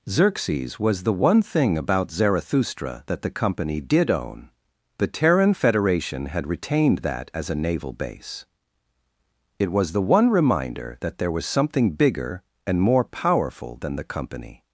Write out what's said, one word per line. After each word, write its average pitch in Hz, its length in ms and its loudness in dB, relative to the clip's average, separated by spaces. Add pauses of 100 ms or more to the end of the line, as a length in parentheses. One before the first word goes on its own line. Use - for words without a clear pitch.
Xerxes 98 680 0
was 104 240 0
the 107 100 2
one 151 280 4
thing 127 360 2
about 92 340 0
Zarathustra 87 920 -2
that - 160 -6
the 95 80 -4
Company 80 500 -2
did 139 300 0
own; 58 400 -4 (480)
the 101 100 0
Terran 190 460 4
Federation 95 760 0
had 76 200 -4
retained 135 540 2
that 64 340 -6
as 78 160 -4
a 82 40 0
naval 76 380 -2
base. 58 540 -10 (1120)
It 92 140 0
was 92 200 0
the 98 100 0
one 202 280 4
reminder 65 720 0
that 82 160 -6
there 87 120 -2
was 82 160 -4
something 131 460 0
bigger 78 500 -2 (240)
and 90 140 0
more 120 240 4
powerful 73 720 -4
than 69 200 -6
the - 80 -6
Company. 62 600 -10 (100)